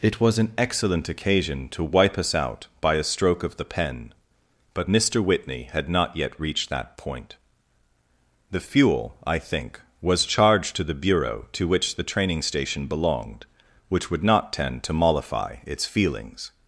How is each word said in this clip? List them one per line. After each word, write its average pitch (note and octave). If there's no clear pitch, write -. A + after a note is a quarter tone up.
It A2
was A2+
an A2
excellent F#2+
occasion D#2
to -
wipe F#2
us F2+
out C2+
by D#2+
a D#2
stroke F2+
of E2
the -
pen, B1+
but F2
Mister A2
Whitney C#2+
had D2+
not F2
yet D2+
reached D#2
that -
point. -
The F2+
fuel, D2+
I E2
think, C2
was F2
charged G#2+
to F#2
the D2+
bureau C2+
to F#2
which F2
the -
Training F2+
Station C#2
belonged, D2
which F#2
would E2
not G#2+
tend B1+
to E2+
mollify D2+
its -
feelings. C2+